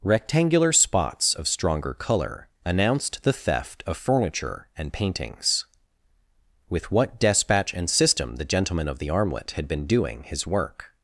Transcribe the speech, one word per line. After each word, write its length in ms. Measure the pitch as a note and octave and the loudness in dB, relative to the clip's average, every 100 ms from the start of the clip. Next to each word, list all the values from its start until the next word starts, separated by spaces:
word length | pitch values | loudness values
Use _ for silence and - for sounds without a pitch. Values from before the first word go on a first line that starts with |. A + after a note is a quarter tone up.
Rectangular 680 | G2 A2 - D#3 E3 E3+ E3 | 2 2 2 2 4 4 4
spots 640 | D#3+ - G2 C#2+ - - | 4 4 2 0 -2 -2
of 120 | - - | -2 -4
stronger 460 | - F2+ D2+ C#2+ | -2 0 0 -4
color 540 | - - A2 - - - _ | -8 -2 0 -2 -8 -18 _
announced 560 | F2 F2+ G#2 C#3 - - | -2 2 2 2 -2 -2
the 100 | C#3 | -2
theft 520 | - - C2 - - | 0 0 -2 -4 -12
of 120 | - D#2+ | -8 -6
furniture 720 | - C3+ F2+ - B1+ - - - | 0 2 0 -2 -8 -10 -12 -8
and 160 | D2+ | -8
paintings. 720 | - G2+ - A1+ - - - - _ _ _ _ _ _ _ _ _ _ | -2 -2 -2 -8 -4 -2 -2 -6 _ _ _ _ _ _ _ _ _ _
With 200 | F2 - | -4 0
what 300 | G#2 C3 - | 0 0 2
despatch 540 | G#2+ G2+ - G2+ G2 | 4 4 4 2 2
and 160 | - E2+ | -4 0
system 480 | - D#3+ - B1+ B1 | 2 4 2 -2 -6
the 80 | D2+ | -2
gentleman 420 | F#2+ F#2+ F2 D2 | 0 0 0 -2
of 100 | C#2 | -4
the 120 | D2+ | -2
armlet 420 | E2+ G2+ A#1 - - | 0 0 -2 -6 -8
had 100 | D2 | -4
been 180 | D2+ D2 | -4 2
doing 380 | A#2 C#2+ A1+ | 2 0 -6
his 220 | C#2 D2 E2 | -8 -8 -2
work! 480 | F#2+ D2+ - - _ | -2 -2 -8 -20 _